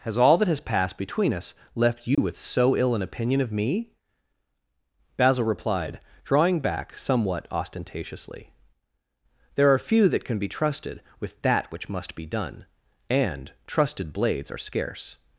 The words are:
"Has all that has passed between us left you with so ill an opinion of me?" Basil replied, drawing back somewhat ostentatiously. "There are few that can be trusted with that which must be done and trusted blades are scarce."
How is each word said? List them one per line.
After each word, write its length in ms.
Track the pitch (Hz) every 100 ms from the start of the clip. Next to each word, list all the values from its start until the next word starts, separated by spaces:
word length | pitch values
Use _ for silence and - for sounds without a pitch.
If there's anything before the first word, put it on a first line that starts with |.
"Has 160 | 117 107
all 220 | 127 175
that 80 | 196
has 120 | 151
passed 380 | - 104 92 -
between 340 | 98 - 185
us 220 | 90 - - _
left 320 | - 117 113 -
you 140 | 143
with 140 | 95
so 400 | - - - 127
ill 200 | 110 127
an 80 | 113
opinion 360 | 95 - 117 135
of 120 | 123
me?" 420 | 104 110 190 233 _ _ _ _ _ _ _ _ _ _ _ _
Basil 300 | - 127 127
replied, 540 | 113 104 117 95 80 - - -
drawing 360 | - 143 175 175
back 380 | 117 82 - -
somewhat 500 | - 127 104 87 -
ostentatiously. 1000 | 85 87 87 87 82 80 - - - - _ _ _ _ _ _ _ _ _ _
"There 180 | - 143
are 80 | 135
few 300 | - 226 196
that 160 | 120
can 140 | - 110
be 80 | 95
trusted 560 | - 151 139 - 67 - _
with 200 | 98 _
that 280 | 127 117 -
which 180 | 85 -
must 260 | 98 -
be 100 | -
done 400 | 82 110 80 50 - _ _ _ _
and 420 | 135 110 69 67 _ -
trusted 440 | - 147 - 82
blades 380 | 87 117 73 71
are 100 | -
scarce." 600 | - - 80 - - - _